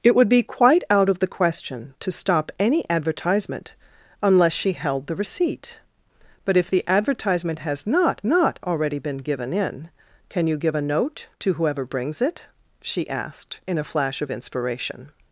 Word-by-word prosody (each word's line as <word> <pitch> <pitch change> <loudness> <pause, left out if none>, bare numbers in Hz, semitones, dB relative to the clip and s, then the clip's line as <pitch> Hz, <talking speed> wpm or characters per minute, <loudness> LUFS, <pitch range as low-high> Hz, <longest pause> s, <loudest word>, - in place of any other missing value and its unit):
It 240 - +7
would 250 -4 +7
be 245 0 +7
quite 250 - +5
out 200 -1 +5
of 190 -2 +2
the 185 - +2
question 145 -9 -2
to 185 - -4
stop 175 -4 0
any 240 - +2
advertisement 170 +4 -1 0.5
unless 180 -4 +6
she 190 +5 0
held 140 -3 -3
the 165 - -3
receipt. 210 - -3 0.7
"But 195 -2 +2
if 180 -1 +3
the 185 - +2
advertisement 185 - +1
has 145 -3 -4
not 335 - +2
not 330 - +3
already 155 -5 -1
been 140 -1 -5
given 135 -1 -4
in, 175 -5 -3 0.4
can 175 -3 -1
you 160 -1 +1
give 155 +1 -1
a 150 - 0
note 150 - -2
to 190 - +1
whoever 150 -5 -1
brings 135 - -5
it?" 295 +7 -1 0.4
she - - -3
asked, - - -7
in 180 -3 -2
a 150 - -2
flash 140 -3 -2
of 145 - -3
inspiration. 125 +2 -5
170 Hz, 170 wpm, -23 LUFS, 145-200 Hz, 0.7 s, It